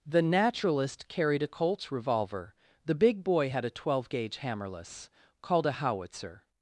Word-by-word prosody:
The 170 +3 +4
naturalist 170 - +2
carried 150 -5 +1
a - - 0
Colt's 170 +5 -2
revolver; 105 -7 -2 0.3
the 160 - +1
Big 210 +3 +4
Boy 165 -7 +2
had 130 -2 -2
a - - -2
twelve 130 -1 -2
gauge 110 -3 -4
hammerless, 100 -9 -8 0.3
called 170 -3 +2
a 150 - +3
"howitzer." 125 - -5
145 Hz, 155 wpm, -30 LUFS, 120-170 Hz, 0.3 s, The